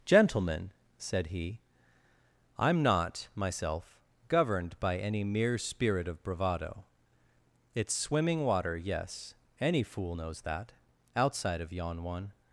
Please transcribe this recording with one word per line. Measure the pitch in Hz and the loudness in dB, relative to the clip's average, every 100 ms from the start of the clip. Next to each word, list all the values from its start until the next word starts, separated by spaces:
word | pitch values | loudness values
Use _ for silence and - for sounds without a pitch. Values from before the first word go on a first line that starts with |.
"Gentlemen," | - 190 208 110 90 80 95 _ _ _ | 8 8 8 4 0 -2 -6 _ _ _
said | - 95 80 | -4 -2 -2
he, | 90 82 110 _ _ _ _ _ _ _ _ _ - | -4 -6 -8 _ _ _ _ _ _ _ _ _ -2
"I'm | 147 175 | 2 4
not, | 139 92 85 - - | 6 4 2 -6 -12
myself, | 104 95 - 82 78 - - _ _ _ | -4 -4 -2 -4 -4 -8 -20 _ _ _
governed | 165 135 95 85 - | 2 2 0 -2 -4
by | 95 90 | -2 -2
any | 101 107 | -2 -2
mere | 101 107 117 120 | 0 0 0 -2
spirit | - - 117 92 87 | -6 0 2 2 -2
of | 82 | -6
bravado. | - 87 92 85 80 - - _ _ _ _ _ _ _ _ | -8 -2 0 0 -6 -10 -18 _ _ _ _ _ _ _ _
It's | 120 104 | -4 -2
swimming | - - 151 165 160 | -2 0 0 2 2
water, | 139 95 87 | 2 2 0
yes | 85 90 82 87 - - - _ _ | -4 -4 -4 -4 -12 -16 -20 _ _
any | 139 170 | 0 0
fool | 107 - 90 | 0 -4 -6
knows | 85 80 80 | -4 -6 -6
that, | 80 78 113 - _ _ _ 120 | -6 -6 -8 -18 _ _ _ 0
outside | 139 - 101 85 | 0 0 -2 -2
of | 82 | -4
yon | 87 85 82 | -4 -4 -4
one. | 85 87 101 - _ | -6 -6 -8 -14 _